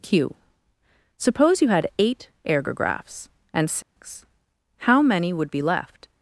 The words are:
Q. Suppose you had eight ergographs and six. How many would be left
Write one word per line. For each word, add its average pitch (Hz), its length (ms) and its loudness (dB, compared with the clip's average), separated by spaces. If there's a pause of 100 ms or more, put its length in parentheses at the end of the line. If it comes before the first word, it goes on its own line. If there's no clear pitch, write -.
Q. - 340 -2 (800)
Suppose 311 440 2
you 302 60 2
had 185 320 0
eight 220 300 -2 (160)
ergographs - 840 -4 (240)
and 160 160 0
six. - 560 -12 (580)
How 254 180 6
many 180 320 2
would 156 180 -4
be 143 100 -4
left - 480 -4 (140)